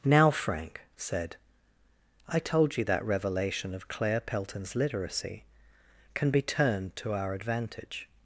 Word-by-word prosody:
"Now, 150 +2 +9
Frank," 80 - -3 0.2
said, 85 -1 -4 0.9
"I 165 - +2
told 160 -2 +3
you 115 - +1
that - - +1
revelation 95 -2 -1
of 95 - -11
Claire 110 0 0
Pelton's 100 -4 -6
Literacy 120 - -2 0.7
can 145 -1 +2
be 140 0 +5
turned 105 - +1
to 110 -4 -3
our 95 -1 -2
advantage. 115 +3 -5
105 Hz, 130 wpm, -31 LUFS, 95-140 Hz, 0.9 s, Now